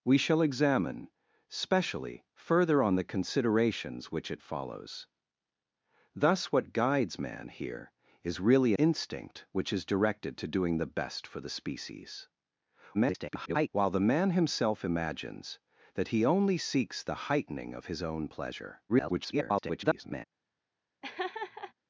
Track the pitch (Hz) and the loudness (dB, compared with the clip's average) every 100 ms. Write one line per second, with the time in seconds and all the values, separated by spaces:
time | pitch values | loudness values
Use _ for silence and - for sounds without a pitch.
0 | 123 131 - 160 160 123 143 131 76 58 | 4 2 4 2 2 2 2 4 0 -6
1 | - _ _ _ _ - - 190 180 76 | -12 _ _ _ _ -10 0 0 0 -6
2 | 64 58 _ _ - 170 170 143 110 92 | -8 -10 _ _ 2 4 6 6 6 4
3 | 90 98 90 143 117 110 117 - - 62 | 2 -2 0 0 2 4 4 0 -8 -10
4 | - 80 - 71 - 73 64 52 53 - | -6 -6 -6 -10 -6 -6 -6 -10 -12 -16
5 | - _ _ _ _ _ _ _ _ _ | -16 _ _ _ _ _ _ _ _ _
6 | _ 101 147 185 - 139 - 113 123 143 | _ 2 2 2 2 0 0 0 2 2
7 | 98 - 65 55 55 - 64 58 58 _ | 0 -2 -8 -8 -12 -8 -8 -8 -12 _
8 | _ _ 87 87 98 135 127 98 156 156 | _ _ -6 0 4 6 6 4 4 2
9 | - 65 52 - - 95 - 98 - 98 | -4 -10 -10 -18 -6 -4 -2 -4 0 2
10 | 107 104 - - 82 95 90 82 76 - | 2 0 -8 -6 -2 0 2 0 0 -4
11 | 65 - - - 69 - - 65 - 53 | -6 -8 -10 -10 -10 -8 -8 -8 -10 -14
12 | - - - _ _ _ _ _ - 104 | -14 -16 -18 _ _ _ _ _ -6 0
13 | 123 - - - - 147 156 104 98 92 | 0 -2 -8 -8 0 0 2 2 2 4
14 | 104 147 196 180 160 - 113 107 92 85 | 4 4 2 2 2 2 0 0 0 0
15 | 80 73 57 50 - - _ _ _ - | -2 -4 -10 -12 -14 -18 _ _ _ -4
16 | 92 110 117 190 196 175 - 139 104 - | 0 2 4 4 2 0 0 0 0 -6
17 | - 78 - 147 - 69 62 62 - 80 | -8 -8 0 -2 0 -8 -8 -10 -8 -6
18 | 85 80 78 - 65 - 50 - _ 120 | -4 -4 -6 -6 -8 -8 -14 -16 _ 0
19 | - 87 - 139 - 101 82 82 123 180 | 2 -2 0 -4 0 -2 -2 -2 0 -2
20 | - - 113 _ _ _ _ _ _ _ | -6 -10 -10 _ _ _ _ _ _ _
21 | - - 370 440 440 - - _ | -16 -8 -8 -6 -12 -12 -18 _